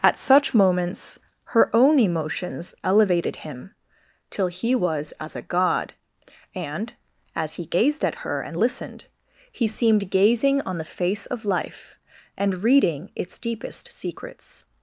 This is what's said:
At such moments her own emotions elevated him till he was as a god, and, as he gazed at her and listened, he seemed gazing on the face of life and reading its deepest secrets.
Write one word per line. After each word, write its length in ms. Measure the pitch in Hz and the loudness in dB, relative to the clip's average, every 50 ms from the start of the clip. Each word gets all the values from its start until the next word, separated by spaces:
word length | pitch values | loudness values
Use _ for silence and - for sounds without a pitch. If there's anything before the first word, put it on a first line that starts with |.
| - | 2
At 140 | 196 - | 2 0
such 380 | - - - 262 285 285 - - | 0 2 4 4 4 4 4 2
moments 640 | 214 196 185 180 180 175 175 175 - - - - - _ _ _ _ _ - - | 4 4 4 2 0 -2 -4 -4 -4 -4 -4 -6 -6 _ _ _ _ _ -2 2
her 140 | 226 226 220 - | 2 2 4 4
own 240 | 226 254 294 311 285 | 4 4 6 6 4
emotions 720 | 226 180 170 165 147 156 - - 185 156 135 135 175 - - _ - | 4 2 2 -2 -4 -4 -6 -6 -6 -6 -6 -6 -8 -8 -10 _ -2
elevated 540 | 185 196 214 214 190 180 175 - - - | 2 4 4 4 4 2 0 0 -2 -6
him 340 | - - - - 127 175 190 _ _ _ _ _ _ _ _ _ _ _ _ | -6 -10 -10 -10 -10 -12 -14 _ _ _ _ _ _ _ _ _ _ _ _
till 160 | - - 190 | -4 -2 -2
he 260 | 180 175 - - 233 262 | -2 -2 -2 0 0 2
was 400 | 233 180 170 160 147 156 - - - | 2 2 0 0 -2 -4 -6 -6 -6
as 160 | 156 - - | -8 -6 -6
a 60 | 127 | -8
god, 520 | - _ - 175 185 175 156 120 76 - - _ _ _ _ _ _ - - - _ _ _ | -6 _ 0 2 2 2 2 0 -2 -6 -12 _ _ _ _ _ _ -20 -20 -20 _ _ _
and, 380 | 185 170 143 147 170 220 240 - _ _ _ _ _ _ _ _ | -8 -6 -6 -4 -6 -6 -6 -8 _ _ _ _ _ _ _ _
as 200 | - 160 156 - | -4 -4 -4 -4
he 220 | - 165 - - | -8 -6 -2 0
gazed 300 | 180 226 294 294 - - | 2 2 2 2 0 -2
at 120 | 165 - | -2 -2
her 240 | - - - 147 139 | -4 -6 -6 -4 -4
and 160 | - - 165 | -6 -6 0
listened, 500 | 170 214 254 - - 156 - - - - _ _ _ _ _ _ _ _ _ | 0 0 2 0 -2 -4 -6 -8 -14 -18 _ _ _ _ _ _ _ _ _
he 160 | _ - 233 | _ -2 0
seemed 440 | 214 - - 240 226 220 208 196 180 | 0 2 2 4 4 4 4 2 2
gazing 500 | - 185 196 220 240 226 - 277 277 277 | 2 4 6 6 4 4 2 2 2 2
on 180 | - - 180 165 | -2 -2 -4 -4
the 140 | 156 - | -6 -8
face 340 | - - 190 175 208 208 - | -4 -2 0 0 0 -2 -2
of 200 | - 254 220 214 | -4 -6 -4 0
life 500 | 208 190 160 - - - - - - - _ _ _ _ - _ _ _ | 0 0 0 -2 -6 -10 -18 -20 -20 -20 _ _ _ _ -20 _ _ _
and 260 | - 202 202 190 175 | -2 -2 -2 0 0
reading 480 | 190 233 269 277 - 175 156 139 175 - _ | 2 4 6 6 4 4 0 -2 -8 -8 _
its 220 | - 180 - - - | -6 -6 -6 -6 -4
deepest 520 | - 226 233 220 - - - - - - | -4 -4 -4 -4 -6 -6 -6 -6 -6 -6
secrets. 760 | - - - 175 170 - - - - _ - - - - - _ _ _ | -6 -4 -4 -4 -6 -6 -12 -12 -10 _ -8 -6 -6 -8 -8 _ _ _